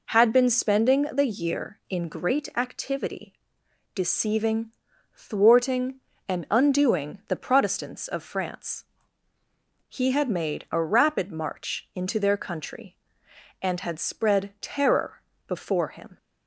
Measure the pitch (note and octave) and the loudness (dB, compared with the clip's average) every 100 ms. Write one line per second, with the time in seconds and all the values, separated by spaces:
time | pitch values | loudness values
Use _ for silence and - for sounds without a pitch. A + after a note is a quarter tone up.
0 | - A#3+ A#3+ B3+ B3 - - G#3 A3+ C4+ | 2 4 6 4 4 2 0 2 4 2
1 | C#4+ C4 C#4 G3+ E3+ - - - _ F3+ | 0 0 -2 -2 -4 -4 -8 -14 _ -4
2 | E3+ D#3 F3 C#4+ - - B3 - - C#4 | -4 -4 -2 -2 -2 -6 -6 -8 -6 -4
3 | G#3 - - _ _ _ _ _ _ - | -4 -6 -14 _ _ _ _ _ _ -4
4 | F3+ - G#3+ G#3+ A3 A3 A3+ _ _ _ | -4 -2 -2 0 0 -2 -4 _ _ _
5 | _ _ - G3+ G#3 B3 B3+ B3+ B3+ C4 | _ _ -8 4 8 8 4 -2 -2 -6
6 | _ _ - F3+ - A#3 C#4+ C#4 C#4+ E3+ | _ _ -4 -4 0 2 4 4 4 2
7 | D3 - _ G#3 - C4 G3+ - C#3+ - | -2 -12 _ -6 2 2 2 -4 -8 -10
8 | - E3+ - F#3+ E3+ - - - _ _ | -8 -8 -6 -6 -6 -8 -14 -14 _ _
9 | _ _ _ _ _ _ _ _ _ - | _ _ _ _ _ _ _ _ _ -2
10 | B3+ C4+ C4+ F3+ D#3+ D3+ - E3 D#3+ A3 | 0 2 0 0 -2 -4 -4 -2 2 2
11 | D4+ G#3 F#3 D#3+ D#3 - - - _ F#3+ | 2 0 -4 -4 -6 -6 -10 -10 _ -6
12 | F#3 G#3+ G3+ G3+ - D#3+ - - F3+ _ | -4 0 0 0 -2 -8 -8 -14 -16 _
13 | _ _ _ - - _ F#3 F3+ E3+ D#3+ | _ _ _ -20 -20 _ -4 -2 -6 -6
14 | - - A3 G3+ G3 _ - - C#4 E3 | -8 -2 2 2 0 _ -10 0 2 2
15 | - - _ _ _ F3+ - F3+ D3+ - | 0 -12 _ _ _ -8 -2 -2 -2 -8
16 | - E3+ _ _ | -18 -20 _ _